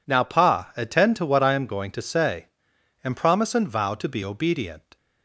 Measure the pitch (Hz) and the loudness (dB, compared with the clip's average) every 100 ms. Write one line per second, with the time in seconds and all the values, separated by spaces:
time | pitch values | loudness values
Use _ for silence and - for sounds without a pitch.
0 | - 131 123 - 175 92 92 - 117 160 | 0 0 2 4 4 2 -4 -8 -2 2
1 | 208 220 160 139 135 139 123 98 98 120 | 2 2 2 4 4 2 -2 -4 -6 -8
2 | - 165 151 87 - _ _ _ _ _ | -4 -2 -2 -4 -12 _ _ _ _ _
3 | 131 123 165 185 220 240 185 110 101 107 | -8 0 2 2 0 -2 -2 -2 -2 -4
4 | 160 120 98 101 165 165 92 78 _ _ | -6 -6 -8 -4 -2 -2 -6 -12 _ _
5 | _ _ | _ _